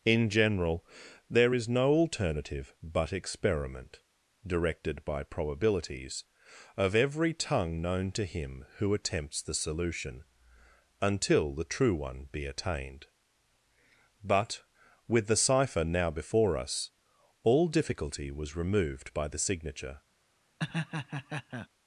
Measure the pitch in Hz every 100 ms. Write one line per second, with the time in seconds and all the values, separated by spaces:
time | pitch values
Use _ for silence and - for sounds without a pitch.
0 | 113 113 113 107 107 101 85 85 _ -
1 | - - _ 117 120 127 113 120 135 151
2 | 165 - 90 76 - 71 67 _ 85 82
3 | 80 95 - - 107 78 67 65 64 -
4 | _ _ _ _ 90 87 85 78 80 73
5 | - 73 71 - 76 71 110 95 - 65
6 | 65 - - _ - - - - 95 107
7 | 139 151 165 160 - 135 85 82 87 92
8 | 95 104 98 87 69 65 67 - 101 104
9 | - 90 73 - - 76 82 78 87 78
10 | - 64 - _ _ - - _ _ _
11 | 101 101 - 147 78 69 80 - 131 82
12 | 67 65 69 76 69 - 92 76 67 67
13 | - _ _ _ _ _ _ _ _ _
14 | _ _ 95 101 113 - _ _ - _
15 | - 113 104 107 - 131 135 - 80 87
16 | 85 78 - 110 107 73 65 - - _
17 | _ _ _ _ 113 135 175 160 - -
18 | 73 - 71 71 73 80 87 104 78 67
19 | - 78 76 78 - 92 78 - 67 71
20 | _ _ _ _ _ _ 160 165 156 160
21 | - 143 - 147 - 123 95 _